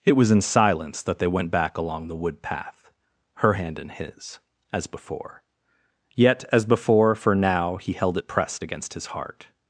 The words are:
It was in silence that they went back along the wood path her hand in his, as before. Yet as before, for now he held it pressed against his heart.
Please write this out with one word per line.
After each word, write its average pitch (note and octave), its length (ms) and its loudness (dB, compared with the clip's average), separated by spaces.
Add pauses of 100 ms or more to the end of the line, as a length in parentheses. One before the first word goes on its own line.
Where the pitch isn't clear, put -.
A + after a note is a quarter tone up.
It - 100 4
was B2 180 6
in G#2 100 6
silence F2 640 0
that - 160 -4
they F2+ 80 0
went F2 240 -2
back E2 260 -2
along E2 300 -6
the E2 80 -10
wood E2 260 -6
path - 400 -10 (600)
her G#2+ 120 4
hand E2+ 280 -6
in C#2+ 80 -14
his, - 500 -14 (340)
as F2 140 -4
before. - 560 -14 (720)
Yet B2 380 4
as A2+ 140 4
before, A2 500 4
for G#2+ 180 0
now F#2 440 0
he F#2 160 -6
held F2+ 240 -2
it F2 100 -6
pressed - 380 -4
against D#2 320 -10
his - 140 -12
heart. - 400 -12 (220)